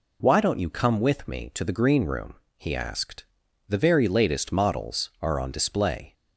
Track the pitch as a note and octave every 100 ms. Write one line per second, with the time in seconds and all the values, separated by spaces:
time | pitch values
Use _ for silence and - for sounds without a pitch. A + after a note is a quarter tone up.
0 | _ _ A#2 F3 G#3 B2+ F2 - A#2+ G#2+
1 | B2+ C#3 - B1+ A1+ - E2 G2+ B2+ D3
2 | D#2+ B1+ G#1 - _ _ E2 C2 A#1 -
3 | - - _ _ _ _ - G2+ D#3+ E3
4 | G#2+ G#2 G2 C#2 - F2+ G2+ C2 A1 -
5 | - _ D#2+ D2 C2 C2 - G#2 G2+ A1+
6 | - _ _